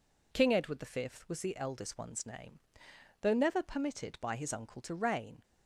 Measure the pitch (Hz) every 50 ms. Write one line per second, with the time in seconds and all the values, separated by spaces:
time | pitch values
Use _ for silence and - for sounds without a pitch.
0 | _ _ _ _ _ _ _ - 262 254 233 190 151 - 147 - - - - 127
1 | 123 127 - - - - 170 - - 185 - - 135 135 135 - 104 - - -
2 | 113 120 117 - - 113 113 - - - - - _ _ _ - - - - -
3 | - - _ _ - 208 220 240 277 330 - 370 349 - - 285 277 294 - -
4 | - - - - - 117 117 123 147 143 - 107 110 - - 131 - - 170 175
5 | 220 233 214 131 110 110 - - - _ _ _ _